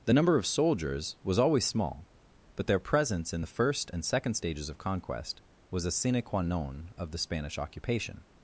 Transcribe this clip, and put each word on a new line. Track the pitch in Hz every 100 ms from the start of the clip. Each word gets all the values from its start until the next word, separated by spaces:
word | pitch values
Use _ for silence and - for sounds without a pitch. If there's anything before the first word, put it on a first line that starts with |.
The | -
number | 131 170 147
of | -
soldiers | - 160 113 76 69 85 -
was | 95 92
always | 139 143
small, | - 117 82 71 - - _ _ -
but | - 92
their | 95
presence | - 147 151 92 82
in | 85
the | 85
first | - 123 143 -
and | 87
second | - 123 127
stages | 107 87 76 76
of | 73
conquest | 92 92 - 60 - - - _ _
was | 92
a | 85
sine | - 127 123
qua | - 101
non | 87 87 71 69 85 -
of | 85
the | 80
Spanish | - 82 73 -
occupation. | 71 - - 120 - - - -